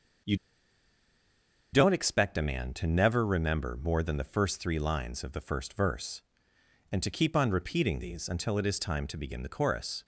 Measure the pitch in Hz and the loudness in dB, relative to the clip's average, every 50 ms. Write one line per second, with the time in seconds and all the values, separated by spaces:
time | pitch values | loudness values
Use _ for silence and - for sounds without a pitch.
0 | _ _ _ _ _ 104 101 95 _ _ _ _ _ _ _ _ _ _ _ _ | _ _ _ _ _ 0 0 0 _ _ _ _ _ _ _ _ _ _ _ _
1 | _ _ _ _ _ _ _ _ _ _ _ _ _ _ - 131 - 196 185 - | _ _ _ _ _ _ _ _ _ _ _ _ _ _ 6 6 6 6 6 2
2 | - - - - 101 - - - 76 73 67 64 64 64 64 - - 82 82 90 | 0 0 2 2 2 2 0 -2 -2 0 -2 -2 -4 -6 -4 -2 0 2 4 6
3 | 98 113 113 123 113 104 95 85 80 78 80 78 64 62 60 62 71 85 82 82 | 6 6 6 4 2 2 2 2 2 2 0 0 -2 -4 -6 -4 -2 0 2 2
4 | 82 82 76 71 67 - - 104 101 90 - - - 92 82 78 73 78 78 73 | 2 0 -2 -2 -4 -2 0 0 0 0 0 -4 -4 -2 -2 0 0 0 -2 -2
5 | 60 58 62 - - 64 67 71 - - 78 67 - - - - 101 87 60 - | -4 -6 -8 -8 -10 -8 -8 -10 -6 -4 -4 -4 -4 -8 -2 0 0 0 0 -4
6 | - - - - _ _ _ _ _ _ _ _ _ _ _ _ _ _ - 95 | -8 -12 -12 -14 _ _ _ _ _ _ _ _ _ _ _ _ _ _ -4 -2
7 | - 104 - - 160 156 - 151 135 117 95 90 - - - 170 160 110 73 62 | -2 -4 0 0 0 2 2 2 2 2 2 0 -2 -2 -2 0 0 0 0 -2
8 | 60 87 85 85 - - 95 87 - 120 101 104 98 101 98 - - 98 78 73 | -6 -8 -10 -10 -6 -6 -4 -4 -2 -2 -2 0 0 -2 -2 -2 -4 -2 -2 -2
9 | 71 69 - 80 73 64 - 62 64 71 - - 147 131 71 58 - - - - | -2 -4 -6 -8 -8 -8 -6 -8 -8 -8 -4 -2 0 0 0 -2 -6 -8 -10 -10
10 | - | -10